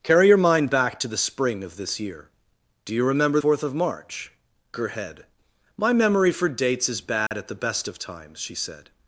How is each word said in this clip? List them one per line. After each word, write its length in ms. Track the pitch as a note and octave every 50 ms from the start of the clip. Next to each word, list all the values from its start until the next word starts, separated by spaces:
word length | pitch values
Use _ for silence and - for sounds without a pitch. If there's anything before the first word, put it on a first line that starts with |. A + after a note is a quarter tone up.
| -
Carry 260 | - D#3+ F3 F#3+ G3+
your 80 | G3+
mind 340 | G3 F3+ E3+ E3 D#3+ D3 B2
back 280 | C#3 C3+ B2+ A#2+ - -
to 80 | -
the 100 | A#2 A2
spring 460 | - - - - - C3+ B2 A2 G2 F#2+
of 140 | F2 -
this 220 | F#2+ G2 F2 - -
year. 300 | G#2+ G2 E2+ D2+ - _ _ _ _ _ _ _ _ _ _ _ _
Do 100 | - A2
you 100 | A#2 B2
remember 340 | C3 C3+ C#3+ D3 D3 C#3+
fourth 260 | D3+ C#3+ D3 D3+ - D#3+
of 100 | C#3 C3
March?" 600 | D#3 F3 D#3+ F#2+ D2+ - - - - - - _ _ _ _ _ _ _ _ -
Her 140 | A#2 A#2 G2+
head. 340 | - A2 G2+ E2 D#2 - - _ _ _ _ _ _ _ _ _ _
"My 160 | - G3+ A#3 B3
memory 400 | A#3 A3+ G#3+ G3+ G3 F#3+ F3+ F3
for 160 | - F3+ E3+
dates 400 | C3 - C3 B2+ B2+ B2+ - -
is 100 | A#2+ G#2
bad 380 | - - A#2 G#2+ G#2+ G#2+ G#2+
at 100 | G#2+ F#2+
the 80 | - A2
best 320 | G#2 - A#2 G#2+ - -
of 100 | G#2 F#2+
times," 420 | - - - F2+ E2 D#2 D2+ D#2 -
she 160 | - - F2
said. 340 | - - - D#2+ D2+ D2+ - _ _ _